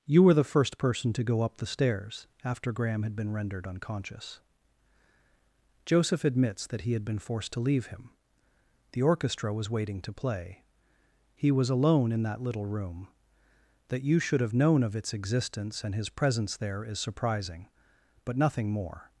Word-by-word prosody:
"You 160 +4 +9
were 180 -2 +11
the 150 -2 +6
first 140 0 +2
person 125 -2 0
to 125 - -1
go 115 -1 +1
up 115 - -2
the - - -5
stairs 110 -5 -2 0.2
after 125 -1 -3
Graham 115 -1 -2
had 110 -1 -4
been 105 -1 -4
rendered 100 -3 -5
unconscious. 95 +2 -9 1.5
Joseph 170 -1 +3
admits 130 -7 +2
that 120 -4 -6
he 120 +3 -1
had 110 -3 -3
been 110 -1 -3
forced 110 0 -6
to - - -4
leave 130 -3 +1
him - - -16 0.8
the 125 - -2
orchestra 135 -8 +2
was 110 -1 -4
waiting 105 -4 -3
to 100 - -9
play. 100 -5 -6 0.7
He 145 - +2
was 135 -2 +3
alone 135 -2 +5
in 115 0 0
that 110 +2 -4
little 120 -5 -4
room. 95 -3 -7 0.8
That 125 +1 -4
you 155 +4 +4
should 145 -4 +1
have 120 -2 -1
known 145 +2 +6
of 110 -1 -3
its 110 - -5
existence 110 0 -3
and 100 -2 -4
his 105 -2 -3
presence 115 -6 0
there 100 -1 -5
is 105 -3 -7
surprising, 100 -5 -4 0.6
but 125 - -4
nothing 130 -6 +1
more. 100 -6 -6
115 Hz, 175 wpm, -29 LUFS, 105-130 Hz, 1.5 s, were